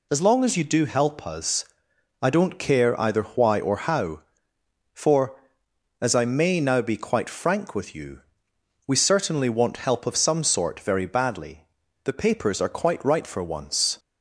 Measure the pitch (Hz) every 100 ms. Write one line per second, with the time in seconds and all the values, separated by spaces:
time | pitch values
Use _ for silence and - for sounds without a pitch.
0 | _ 147 190 254 254 180 147 160 147 131
1 | 147 147 85 80 - - - _ _ _
2 | _ _ 127 156 180 - - 135 120 -
3 | 110 107 104 - 113 104 - 101 - 156
4 | 90 78 _ _ _ _ _ _ _ -
5 | 156 139 131 - _ _ _ _ _ _
6 | 123 127 120 131 170 180 135 127 120 107
7 | - 117 - - 165 202 202 101 95 -
8 | 71 69 _ _ _ _ _ _ - 135
9 | - 196 - 156 127 113 120 - - 123
10 | 123 - - 160 151 - 85 - - 95
11 | 90 123 131 78 76 73 _ _ _ _
12 | - - 220 220 104 92 92 - 165 -
13 | 127 156 - 98 85 78 73 - - -
14 | _ _